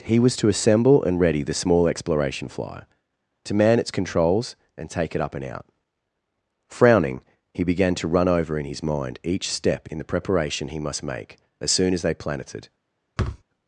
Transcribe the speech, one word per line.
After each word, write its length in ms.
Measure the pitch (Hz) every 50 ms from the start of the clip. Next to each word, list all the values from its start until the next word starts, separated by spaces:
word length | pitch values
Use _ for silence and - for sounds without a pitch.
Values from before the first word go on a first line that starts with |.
| -
He 160 | - 113 117
was 160 | 120 127 -
to 100 | - -
assemble 560 | 107 98 - - 117 107 110 117 131 143 - -
and 160 | 87 90 87
ready 240 | 90 85 76 76 71
the 100 | 76 76
small 340 | - - 90 87 85 87
exploration 600 | 82 - - - 85 80 73 71 67 65 - 69
flyer, 380 | 62 - - 57 50 50 50 - _ _ _ _ _ _ _ _ _ _ _ _
to 80 | - 101
man 260 | 104 104 110 117 113
its 120 | - -
controls 640 | - - 92 - - 90 82 85 92 110 127 - - _ _ _ _
and 120 | - 80 -
take 260 | - 92 82 78 -
it 60 | 78
up 140 | 73 73 -
and 100 | 73 67
out. 200 | 64 53 50 - _ _ _ _ _ _ _ _ _ _ _ _ _ _ _ _ _ _ _ _
Frowning, 540 | _ - - 123 120 117 101 78 67 64 64 _ _ _ _ _ _ _
he 100 | - 90
began 320 | 82 90 85 95 90 90
to 120 | - -
run 200 | 82 82 90 90
over 300 | 92 87 85 80 76 78
in 80 | 76 71
his 160 | 73 71 -
mind 380 | 82 80 76 73 67 64 62 - -
each 260 | 82 90 98 - -
step 380 | - - - 98 73 71 _ -
in 100 | 80
the 80 | 78 67
preparation 640 | - - 90 - - 98 85 78 73 - - 76
he 120 | 69 76 78
must 220 | 76 73 69 -
make 360 | - 71 64 57 50 _ - _ _ _ _ _
as 100 | - -
soon 240 | - - 92 92
as 100 | 92 87
they 120 | 87 85 78
planeted. 540 | _ - - 73 67 62 - - 55 - _ _ _ _ _ _ _ _ _ _ - - - - _ _ _ _ _ _